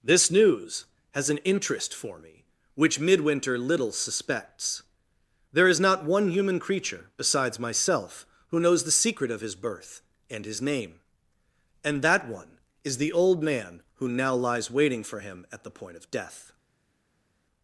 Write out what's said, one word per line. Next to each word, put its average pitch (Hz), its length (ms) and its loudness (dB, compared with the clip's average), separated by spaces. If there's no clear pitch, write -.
"This 160 280 4
news 160 540 4
has 139 180 -2
an 147 100 2
interest 190 540 -2
for 95 240 -12
me, 80 260 -20
which 156 260 2
Midwinter 147 600 2
little 127 320 0
suspects. - 880 -6
There 170 140 8
is 170 120 4
not 190 260 2
one 190 260 2
human 190 280 0
creature, - 580 -6
besides 123 420 0
myself, 117 680 -2
who 170 120 -2
knows 170 240 4
the 151 140 2
secret 226 320 0
of 110 120 -6
his 107 120 -8
birth 92 480 -12
and 107 160 -12
his 107 180 -8
name; 120 400 -6
and 147 180 -2
that 165 260 2
one 98 300 -14
is 135 140 -4
the 147 140 -2
old 175 320 4
man 104 400 -4
who 131 100 -4
now 131 260 0
lies 120 380 -2
waiting 127 320 2
for 107 160 -12
him 95 320 -16
at 110 120 -18
the 107 80 -16
point 87 260 -18
of - 120 -20
death. - 420 -10